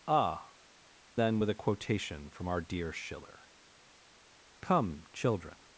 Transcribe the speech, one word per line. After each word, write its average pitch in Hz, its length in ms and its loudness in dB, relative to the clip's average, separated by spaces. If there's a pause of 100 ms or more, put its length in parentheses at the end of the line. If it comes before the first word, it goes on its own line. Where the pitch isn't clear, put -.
"Ah. 113 480 0 (640)
Then 113 200 4
with 107 120 4
a 104 60 0
quotation 95 760 -2
from 90 180 -8
our 90 140 2
dear 82 320 -4
Schiller. - 560 -12 (1120)
Come, 92 500 2
children." 92 460 -2 (200)